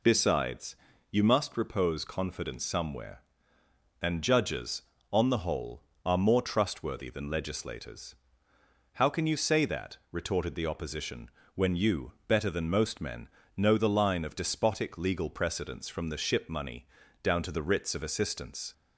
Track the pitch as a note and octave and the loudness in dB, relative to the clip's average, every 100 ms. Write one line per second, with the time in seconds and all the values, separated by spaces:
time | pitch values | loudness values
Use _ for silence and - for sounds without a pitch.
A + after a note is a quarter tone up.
0 | A#2 A2 G#2+ D#2 B1+ B1+ - - - _ | 6 6 4 2 0 -6 -12 -16 -20 _
1 | _ G2+ G#2 C3 - - - G#2+ F2+ D#2 | _ 4 6 6 2 -4 -4 2 2 0
2 | - - F#2+ - D2+ C2+ - F2+ D#2+ B1+ | -6 -4 -4 -4 -8 -6 -4 -2 -2 -6
3 | G#1+ G1+ _ _ _ _ _ _ _ _ | -12 -16 _ _ _ _ _ _ _ _
4 | F2 E2+ F#2+ B2+ G#2 C#2 A#1+ - _ _ | -2 -2 4 2 2 -6 -6 -12 _ _
5 | _ G#2+ B2+ A#2+ E2+ C#2+ A#1+ A#1 _ _ | _ 2 2 0 0 -2 -4 -12 _ _
6 | F2+ F2+ G2+ A#2+ A#2+ - G2+ - D#2 B1+ | 0 4 6 4 4 0 0 -2 -6 -6
7 | B1 C#2+ C#2+ D#2 D2+ C#2 - A#1 A1+ G#1+ | -8 -8 -4 -4 -4 -8 -10 -10 -12 -16
8 | - - _ _ _ _ _ _ _ - | -18 -20 _ _ _ _ _ _ _ 0
9 | C3+ E3 D#3+ D3+ - D#3 D3 C#2 G1+ - | 0 2 0 0 2 2 2 -2 -8 -18
10 | _ E2+ - F#2 E2 D#2 D#2+ D2+ D#2 D2+ | _ -8 -2 0 0 -2 -4 -4 -6 -6
11 | - A#1+ A#1 _ _ - F#2+ F2 G#2+ E2 | -8 -10 -16 _ _ 0 2 4 2 2
12 | B1 _ - G#2+ G#2 E2+ E2 G2 A2 - | -4 _ 0 2 2 -2 0 2 2 -2
13 | C#2+ A#1 A#1 _ _ - G#2 G#2+ G#2+ G#2 | -8 -8 -14 _ _ 2 4 6 4 4
14 | G2+ F2+ D#2 - E2+ - A2 G#2 A#2 - | 2 2 -2 -4 -6 0 0 0 -6 -2
15 | F2+ E2+ D#2 - E2+ - D2+ A#1 - - | -2 0 -4 -2 -2 -2 -8 -10 -8 -6
16 | E2 D2+ - A#2+ - D#2+ C2+ A#1+ _ _ | -4 -4 -2 -2 -2 -6 -6 -10 _ _
17 | - _ F#2+ F2 F2 D#2 D2+ G2 - D#2 | -20 _ 0 0 0 -4 0 0 0 -8
18 | D2+ - G2+ - A#1+ - - _ _ | -6 -2 -2 -4 -10 -12 -14 _ _